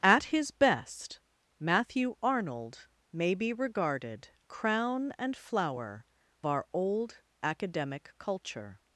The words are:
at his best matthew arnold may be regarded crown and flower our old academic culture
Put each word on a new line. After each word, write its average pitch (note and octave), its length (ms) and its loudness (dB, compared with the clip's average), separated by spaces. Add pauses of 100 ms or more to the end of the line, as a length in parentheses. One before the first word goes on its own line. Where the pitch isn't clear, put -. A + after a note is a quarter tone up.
at G3 220 8
his D#4 240 0
best - 680 2 (400)
matthew A#3 640 0
arnold D#3 640 -2 (260)
may E3+ 220 2
be A3+ 180 -2
regarded D3+ 760 -2 (120)
crown B3 800 -2
and C4 180 -2
flower B2 680 -4 (400)
our C#3+ 260 2
old G3+ 500 -2 (200)
academic D3+ 760 -4
culture G#2 640 -8 (140)